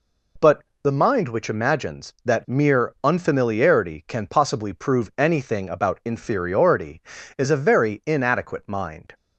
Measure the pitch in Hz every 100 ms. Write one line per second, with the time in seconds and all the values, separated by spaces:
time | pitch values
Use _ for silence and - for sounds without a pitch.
0 | _ _ _ - 156 143 _ _ 143 139
1 | 190 269 139 113 - 107 120 151 92 71
2 | - _ - 113 - 131 147 131 117 _
3 | 135 175 175 139 120 110 156 139 87 78
4 | - 120 101 151 143 123 107 92 - 127
5 | 107 - 151 165 - 107 92 87 101 87
6 | 117 113 - 101 87 101 175 120 78 78
7 | - - - - 135 147 160 226 113 101
8 | - 156 123 113 - - - 101 87 78
9 | - - _